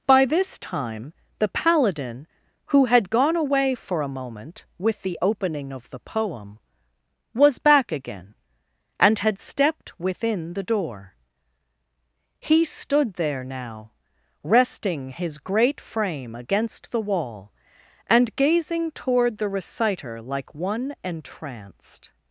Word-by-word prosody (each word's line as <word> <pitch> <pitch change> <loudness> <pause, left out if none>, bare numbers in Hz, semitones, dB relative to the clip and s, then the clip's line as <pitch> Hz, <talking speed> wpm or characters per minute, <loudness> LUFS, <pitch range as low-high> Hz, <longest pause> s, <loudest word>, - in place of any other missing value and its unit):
By 265 0 +8
this 360 +8 +1
time 120 +2 -6 0.3
the 215 - +3
Paladin, 170 - +1 0.4
who 280 -2 +6
had 240 -5 +4
gone 270 +9 +3
away 275 -4 +2
for 180 -8 -4
a 140 -2 -5
moment 130 +3 -10
with 220 +3 -1
the 185 -2 -4
opening 175 -8 -1
of 130 -2 -11
the 130 - -11
poem, 115 - -5 0.7
was 285 +2 +5
back 290 -7 +6
again, 105 - -8 0.6
and 210 +1 +6
had 215 -1 0
stepped 290 -6 -1
within 185 -1 -3
the 195 +1 -4
door. 155 - -3 1.3
He 320 +1 +4
stood 290 - 0
there 150 -7 -2
now, 120 -4 -9 0.5
resting 200 - +2
his 155 +3 -5
great 220 - +1
frame 150 - -4
against 200 - -2
the 235 - 0
wall 125 - -4 0.6
and 235 0 +5
gazing 330 +3 +1
toward 245 -6 0
the 210 - -1
reciter 190 - -3
like 135 +4 -7
one 215 - -3
entranced. 140 - -10
195 Hz, 125 wpm, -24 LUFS, -, 1.3 s, By